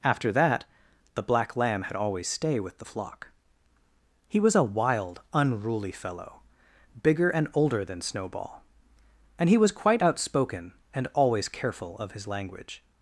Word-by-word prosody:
After - - +2
that - - +3 0.5
the - - -3
black 115 -2 +1
lamb 115 -5 0
had - - -7
always 100 -4 -3
stay 155 -6 0
with 95 -3 -9
the - - -16
flock. - - -10 1.0
He 210 - +2
was 220 +1 +5
a 200 - +6
wild, 110 -4 -1
unruly 115 -8 0
fellow, 90 -2 -11 0.6
bigger 165 +4 +4
and 160 -3 +1
older 145 -9 +2
than 95 -2 -10
Snowball. 95 +1 -7 0.8
And 170 +1 +3
he 225 - +8
was 215 -2 +6
quite 215 +1 +3
outspoken 130 - 0 0.2
and 130 -1 -3
always 120 -8 +3
careful 85 +4 -6
of 105 -4 -8
his 105 -1 -12
language. 95 -10 -9
115 Hz, 150 wpm, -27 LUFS, 95-150 Hz, 1.0 s, he